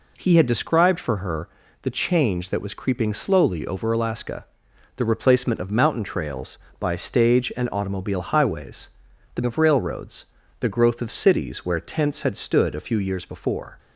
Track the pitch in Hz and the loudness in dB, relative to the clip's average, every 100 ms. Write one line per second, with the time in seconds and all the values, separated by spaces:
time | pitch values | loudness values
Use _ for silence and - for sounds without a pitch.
0 | _ _ 185 170 123 117 - 160 180 175 | _ _ 4 4 4 0 0 2 2 2
1 | - 101 95 80 - _ _ _ - - | -2 -2 -2 -4 -6 _ _ _ -6 -4
2 | - 175 123 90 87 - 101 - - 123 | 0 2 2 0 -2 -4 -4 -4 -2 0
3 | 110 104 - 190 139 87 67 95 113 113 | 0 -2 2 4 4 0 -4 -4 -2 0
4 | 113 110 - - - _ _ _ _ - | -2 -4 -8 -10 -12 _ _ _ _ -4
5 | 113 110 135 127 - 113 92 107 147 110 | 0 2 4 4 2 -4 -2 2 2 0
6 | 98 95 76 65 65 - - _ 95 87 | -4 -4 -4 -6 -8 -12 -20 _ -4 -2
7 | - 123 117 123 127 - 120 101 101 98 | 0 2 4 4 2 -4 -4 -2 -4 -4
8 | 101 95 - 151 127 78 71 - - _ | -2 -4 0 2 2 -2 -10 -16 -18 _
9 | - _ _ - 120 135 160 139 87 53 | -20 _ _ -4 -4 2 4 4 0 -6
10 | - - - _ _ _ 123 120 120 117 | -10 -16 -20 _ _ _ -4 4 2 2
11 | 117 - 196 151 65 - 90 82 - - | -6 0 2 2 -2 -8 -4 -4 -4 -2
12 | 147 - 135 104 - 156 87 76 - 110 | -2 0 -4 -4 0 2 2 -2 -2 -2
13 | 95 95 - - 131 95 - - _ | 0 -4 -6 -6 -4 -4 -8 -18 _